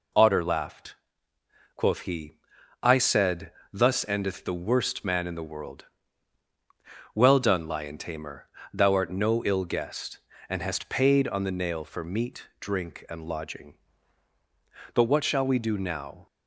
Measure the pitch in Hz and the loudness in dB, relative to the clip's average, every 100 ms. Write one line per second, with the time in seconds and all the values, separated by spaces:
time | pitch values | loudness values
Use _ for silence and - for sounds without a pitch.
0 | _ 107 110 95 85 80 78 - - - | _ 6 6 4 0 -2 -4 -12 -20 -20
1 | _ _ _ _ _ _ _ - 104 87 | _ _ _ _ _ _ _ 0 0 0
2 | - 85 76 _ _ _ _ _ 123 131 | -4 -6 -8 _ _ _ _ _ 4 4
3 | - 110 95 87 82 - _ 98 123 127 | 4 4 2 0 -8 -16 _ 2 2 2
4 | - 101 95 - - 90 90 127 - - | -2 -2 -2 -4 -6 -4 0 0 0 -4
5 | 98 90 87 82 78 76 73 69 - _ | -2 -2 -2 -6 -8 -8 -10 -12 -20 _
6 | _ _ _ _ _ _ _ _ - - | _ _ _ _ _ _ _ _ -20 -20
7 | - 107 127 139 120 90 80 80 73 76 | -10 4 6 6 4 0 0 -6 -6 -8
8 | - 78 76 71 - - - 98 101 95 | -8 -8 -10 -12 -18 -20 -14 2 4 4
9 | 87 92 107 113 101 95 87 87 71 - | 0 0 0 0 0 0 0 -4 -6 -10
10 | - - _ - - 92 90 92 - - | -14 -16 _ -20 -8 -6 -4 -6 -6 2
11 | 135 139 131 98 98 92 87 82 78 90 | 4 4 2 -2 -2 -2 -2 -4 -6 -8
12 | 82 104 123 - - _ - 98 85 - | -4 -4 -4 -8 -20 _ -4 -4 -4 -12
13 | - 82 80 80 78 - 73 - _ _ | -12 -10 -6 -6 -6 -12 -14 -20 _ _
14 | _ _ _ _ _ _ _ - - - | _ _ _ _ _ _ _ -20 -2 2
15 | 117 147 - 139 135 127 113 101 92 78 | 4 2 0 -2 0 0 0 -2 -2 -4
16 | 71 82 95 _ | -8 -14 -20 _